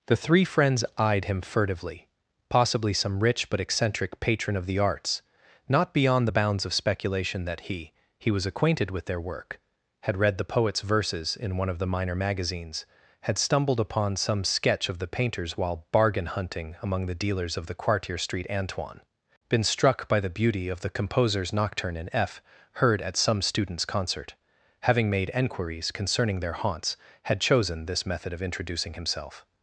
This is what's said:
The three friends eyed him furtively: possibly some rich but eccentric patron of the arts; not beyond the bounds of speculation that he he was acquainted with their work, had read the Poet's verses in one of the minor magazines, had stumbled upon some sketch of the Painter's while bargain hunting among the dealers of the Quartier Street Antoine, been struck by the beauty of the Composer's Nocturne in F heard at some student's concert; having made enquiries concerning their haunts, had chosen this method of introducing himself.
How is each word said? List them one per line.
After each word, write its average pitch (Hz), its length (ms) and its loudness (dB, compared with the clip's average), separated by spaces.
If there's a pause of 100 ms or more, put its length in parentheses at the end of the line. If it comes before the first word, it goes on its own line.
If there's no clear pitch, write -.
The 120 80 6
three 175 280 4
friends 135 400 4 (140)
eyed 107 280 2
him 95 160 0
furtively: 87 640 -2 (420)
possibly 117 420 4
some 98 300 0
rich 117 300 2
but 98 80 0
eccentric - 600 -2
patron 107 360 0
of 92 100 -2
the 95 140 0
arts; - 420 -2 (480)
not 156 240 2
beyond 127 340 4
the 107 100 0
bounds 104 300 2
of 92 80 -4
speculation 95 720 -2
that 85 160 -6
he 85 320 -8 (240)
he - 140 0
was 98 160 0
acquainted 135 440 0
with 90 160 -6
their 90 120 -2
work, 85 400 -10 (440)
had 98 140 0
read 101 200 4
the 98 80 -4
Poet's 113 380 0
verses 98 520 0
in 92 220 -4
one 92 120 0
of 87 100 -4
the 92 80 0
minor 92 280 0
magazines, 90 680 -4 (380)
had 107 140 0
stumbled 139 440 2
upon 104 340 0
some 101 300 0
sketch - 440 2
of 90 100 -6
the 90 80 -4
Painter's 98 500 -4
while 87 340 -2
bargain 104 360 4
hunting 85 540 -6
among 95 260 -2
the 90 80 -2
dealers 92 420 -2
of 87 100 -6
the 87 80 -8
Quartier 98 420 0
Street 90 320 -4
Antoine, 98 520 -4 (480)
been 113 160 4
struck - 420 2
by 107 140 4
the 95 100 -4
beauty 98 380 0
of 90 100 -4
the 98 100 -6
Composer's 104 640 0
Nocturne 101 440 -2
in 82 180 -8
F 107 260 0 (340)
heard 110 260 4
at 87 160 -4
some 110 240 2
student's 92 440 -2
concert; - 500 -4 (480)
having 117 280 4
made 95 200 2
enquiries 87 600 -4
concerning 101 480 0
their 87 140 -2
haunts, - 440 -4 (260)
had - 180 0
chosen 87 460 2
this 90 200 -4
method 87 260 -4
of 85 80 -8
introducing 87 520 -6
himself. 80 520 -8 (180)